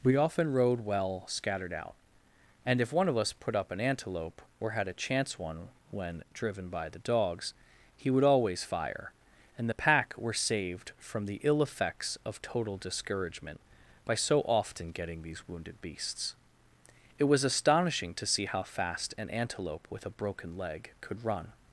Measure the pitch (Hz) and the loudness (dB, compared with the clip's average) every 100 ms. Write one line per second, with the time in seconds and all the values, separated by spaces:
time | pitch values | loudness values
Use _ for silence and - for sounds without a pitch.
0 | 127 135 156 - 160 131 123 120 104 101 | 6 6 4 2 2 6 4 4 2 0
1 | 95 92 - - 107 95 90 80 - - | 2 -4 -6 -4 -2 -2 -4 -6 -8 -14
2 | _ _ _ _ _ _ 123 123 117 156 | _ _ _ _ _ _ 0 2 2 2
3 | 185 117 107 - - 107 95 92 127 135 | 4 4 0 -2 -2 -2 -2 -2 0 -2
4 | - 87 80 - - _ 110 107 95 - | -4 -4 -6 -8 -20 _ -4 -2 -4 -4
5 | - 131 139 - 82 80 85 - _ 101 | -2 0 0 -4 -8 -8 -12 -18 _ -6
6 | 87 85 - - 113 95 90 87 80 85 | -6 -6 -12 -6 -4 -4 -8 -6 -8 -8
7 | - 117 95 87 - - - - - _ | 0 2 2 -2 -8 -12 -20 -20 -20 _
8 | 135 131 139 135 110 90 - 87 69 - | 2 6 8 6 4 -2 -4 -4 -4 -6
9 | 95 _ _ - - - 117 - 156 151 | -12 _ _ -20 -18 -4 -4 2 4 4
10 | - - 113 107 - 110 92 87 - - | 4 -4 -2 -2 0 0 0 -4 -10 -16
11 | - 110 101 104 147 151 143 - 87 - | -8 -4 -4 0 2 4 2 0 -2 -2
12 | - - 113 - - 120 107 95 92 - | -8 -6 -8 -8 -4 -2 -2 -4 -6 -6
13 | - 98 87 - 73 73 _ - - - | -4 -2 -2 -6 -12 -14 _ -20 -20 -10
14 | - 113 - 147 - 113 - - 85 82 | -2 0 4 4 6 2 2 -8 -8 -6
15 | 85 82 80 80 - 85 80 - 90 - | -6 -6 -8 -10 -10 -10 -10 -10 -12 -8
16 | - - - - _ _ _ _ - - | -8 -6 -8 -10 _ _ _ _ -20 -20
17 | - - 143 143 135 - - 156 180 - | -20 0 4 6 4 4 6 6 4 0
18 | 87 82 104 - 98 95 - - 90 87 | -4 -6 -2 0 0 -4 -4 -2 -2 -2
19 | - - 107 113 117 - 87 76 - - | -6 -6 -4 -2 -2 -4 -6 -6 -10 -10
20 | 104 - 104 98 87 87 87 78 - - | -8 -4 -4 -4 -8 -6 -6 -8 -12 -16
21 | - 104 113 98 82 - - | -10 -4 -2 -2 -6 -16 -20